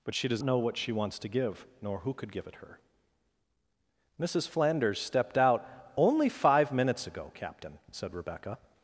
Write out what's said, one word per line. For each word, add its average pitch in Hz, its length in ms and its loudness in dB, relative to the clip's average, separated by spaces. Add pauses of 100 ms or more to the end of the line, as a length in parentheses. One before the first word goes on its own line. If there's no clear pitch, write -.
But - 120 -6
she - 120 -2
does 117 160 0
know 131 140 2
what 117 200 0
she - 140 -6
wants 107 280 -2
to 110 100 -8
give, 113 380 -2 (140)
nor 101 180 -4
who 135 140 -4
could 113 180 -10
give 95 160 -8
it - 80 -16
her. - 240 -20 (1400)
"Missus 170 300 -2
Flanders 147 540 2
stepped - 360 0
out 131 300 6 (300)
only 269 320 4
five 147 420 4
minutes 127 360 0
ago, 82 280 -10
Captain," 76 440 -12 (120)
said 87 220 -10
Rebecca. 87 440 -10 (260)